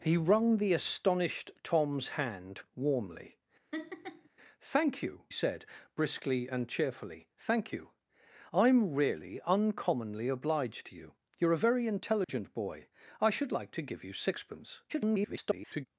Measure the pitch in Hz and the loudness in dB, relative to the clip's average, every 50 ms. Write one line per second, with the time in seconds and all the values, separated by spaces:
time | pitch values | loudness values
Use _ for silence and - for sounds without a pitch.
0 | - 160 165 170 160 165 208 220 226 233 226 202 208 196 175 156 - - - - | 2 2 2 4 6 6 6 6 6 4 4 4 4 2 2 0 0 -4 -6 0
1 | - 196 180 180 180 151 - - - - - _ - - 175 160 151 147 143 139 | 2 2 2 4 0 0 -2 -6 -10 -12 -16 _ -4 2 2 2 4 2 0 -4
2 | 127 - - - 139 123 104 92 90 92 98 - - _ _ 131 131 147 139 127 | -4 -4 -4 -4 -2 -2 -4 -8 -10 -10 -12 -12 -14 _ _ -2 0 2 2 0
3 | 104 87 82 - - - _ _ _ _ _ _ _ _ - 320 339 - 381 - | 0 -4 -8 -12 -14 -16 _ _ _ _ _ _ _ _ -8 -8 -8 -10 -14 -12
4 | - 381 - - _ _ _ _ - - _ _ - - - 285 330 294 - - | -12 -14 -14 -14 _ _ _ _ -20 -20 _ _ -20 0 0 2 2 2 0 0
5 | 156 104 - - - _ - - - 123 90 82 - - - - - _ _ - | -6 -8 -8 -10 -16 _ -4 -2 -2 -2 -2 -4 -12 -18 -20 -20 -20 _ _ -2
6 | 156 139 - - - 139 131 123 123 123 131 127 120 120 - - 156 139 123 - | 0 0 0 -4 -2 0 0 0 0 -2 -4 -4 -4 -4 -2 -2 -2 -2 -2 -6
7 | 120 92 80 82 - _ _ _ - - 226 233 - - - 87 - - _ _ | -12 -12 -12 -14 -16 _ _ _ -2 0 0 0 0 -4 -8 -10 -10 -14 _ _
8 | _ _ _ _ _ _ - - - - - 170 226 254 262 247 220 170 139 139 | _ _ _ _ _ _ -20 -20 -18 0 4 6 6 8 8 6 4 4 2 4
9 | 147 131 95 78 90 87 101 - - 170 185 208 214 214 208 - - - 156 123 | 4 2 2 0 -4 -8 -10 -6 0 2 2 4 4 2 0 0 0 0 0 0
10 | 113 107 104 107 117 127 135 131 135 151 160 151 135 113 - - - - 95 85 | -2 -4 -4 -4 -2 -2 -2 -2 -2 -2 0 0 0 -2 -6 -10 -16 -14 -14 -14
11 | 80 78 _ _ _ _ _ _ 170 165 165 151 185 233 254 247 240 226 208 185 | -16 -16 _ _ _ _ _ _ 2 2 4 4 4 2 4 2 2 0 -2 -2
12 | - - 220 214 185 - - 120 98 - _ 120 104 92 80 76 - _ _ _ | 0 0 2 0 2 0 -2 -4 -4 -4 _ -4 -4 -4 -6 -8 -12 _ _ _
13 | - - - - 214 220 214 - 294 233 226 127 104 - - - 143 131 98 82 | -20 -20 -4 0 2 2 2 0 -4 -2 -2 -4 -4 -6 -8 -10 -6 -6 -8 -10
14 | - 92 98 - - 202 - - - _ - 80 - - - - _ _ - 294 | -8 -12 -10 -2 -2 -2 -2 -4 -10 _ -16 -16 -16 -18 -20 -20 _ _ -4 -2
15 | 208 220 220 196 208 - - - - - - - 104 - - 151 135 _ _ | 0 2 2 0 0 -2 -6 -8 -4 -4 -4 -4 -6 -8 -8 -8 -8 _ _